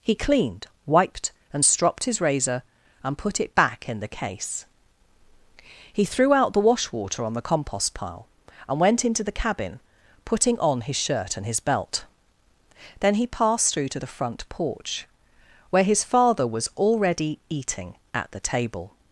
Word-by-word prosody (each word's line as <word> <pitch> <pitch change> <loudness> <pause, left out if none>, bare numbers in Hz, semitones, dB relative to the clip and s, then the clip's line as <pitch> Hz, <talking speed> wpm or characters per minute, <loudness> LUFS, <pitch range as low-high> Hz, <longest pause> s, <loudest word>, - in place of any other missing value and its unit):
He 220 - +2
cleaned, 205 - 0 0.2
wiped - - +3 0.2
and 145 0 +4
stropped 170 - +5
his 240 -6 -1
razor 135 -5 +1 0.4
and 135 +2 -4
put 205 +3 -3
it - - -4
back - - +3
in - - -6
the - - -7
case. - - -6 1.3
He 205 -2 +1
threw 260 +8 +4
out 265 -3 +4
the 205 - +4
wash 230 +3 +3
water 110 +1 -5
on 110 0 -4
the 120 - -4
compost 145 -11 -1
pile - - -11 0.4
and 135 +4 -2
went 215 +7 +5
into 225 -2 +1
the 205 - -4
cabin, - - -4 0.5
putting 235 +1 +2
on 130 -5 +1
his 140 +1 -5
shirt - - -1
and 100 - -8
his 115 -1 0
belt. - - -2 0.9
Then 200 +1 +4
he 240 +3 +1
passed 230 -1 +3
through 145 -4 -1
to 140 - -6
the 130 - -9
front 120 -2 -7
porch, - - -5 0.6
where 190 +1 +5
his 210 +2 +4
father 240 - +4
was 115 -1 -2
already 180 -8 +1
eating 130 - -6 0.2
at - - -4
the - - -11
table. 105 -7 -4
165 Hz, 165 wpm, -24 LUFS, -, 1.3 s, stropped